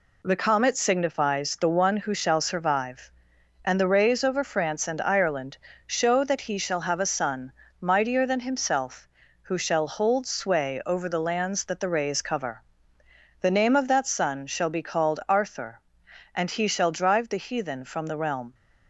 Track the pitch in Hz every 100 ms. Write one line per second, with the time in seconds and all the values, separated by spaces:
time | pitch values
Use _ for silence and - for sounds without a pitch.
0 | _ _ 190 185 214 214 254 262 - 180
1 | 170 - 143 139 143 - 170 170 185 208
2 | 208 202 180 160 - 175 160 139 127 127
3 | - _ _ _ _ _ - 190 190 196
4 | 220 247 269 262 269 202 160 156 - 160
5 | - 196 170 139 131 - - - - -
6 | 240 247 277 269 - 196 - 180 170 175
7 | 190 - 156 131 131 _ - _ 180 190
8 | 220 254 254 262 247 254 - 147 131 -
9 | _ _ _ _ - 180 - 165 151 -
10 | 214 262 254 - 196 170 139 131 - 180
11 | 180 165 165 175 185 196 - 180 185 165
12 | 143 139 - 151 127 113 _ _ _ _
13 | _ - _ _ 185 196 226 277 262 269
14 | 262 - 156 139 139 - 170 165 160 170
15 | 156 156 - 196 208 - 113 117 _ _
16 | - - - - 180 - 208 - 175 160
17 | 185 208 233 196 - 247 170 135 131 160
18 | 160 151 156 131 120 _ _ _